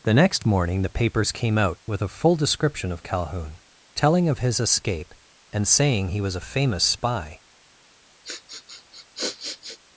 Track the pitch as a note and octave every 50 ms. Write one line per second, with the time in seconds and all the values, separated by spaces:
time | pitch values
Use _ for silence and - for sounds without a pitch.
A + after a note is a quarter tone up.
0 | - A2+ A2 B2+ F3 G3 - - - A2+ G2+ F#2+ F2 E2+ F2+ F#2+ F#2+ F#2+ - -
1 | A#2+ A2 - A2 G#2 - - - - A2+ G#2+ G#2+ G#2 F2+ F2 - _ - G#2 F#2+
2 | G#2+ F2+ - - - E3 F3 D3+ D3+ - - - - C#3+ - - - F#2 F2 D#2+
3 | - - F#2+ F2+ F2 - F#2 F2+ E2 D#2 D#2 - _ _ _ _ _ _ _ -
4 | - D3 E3 F3+ F3 E3 C3 - - B2+ A2+ - A#2 - - - - A2+ F#2 D#2
5 | F2+ - - - _ _ _ _ _ _ - G#2 G#2 - - - C#3 D3 B2 G2+
6 | F#2+ F#2 F#2+ G#2 G2 F#2+ F2+ F2+ - - - C3+ C#3 C3+ G2+ E2+ - - - -
7 | - A#2+ B2 G#2 D#2+ D#2 E2 - _ _ _ _ _ _ _ _ _ _ _ _
8 | _ _ _ _ _ - - - _ - - - - - - - - _ - -
9 | - _ _ - - - - - - - - - - - - - _ _ _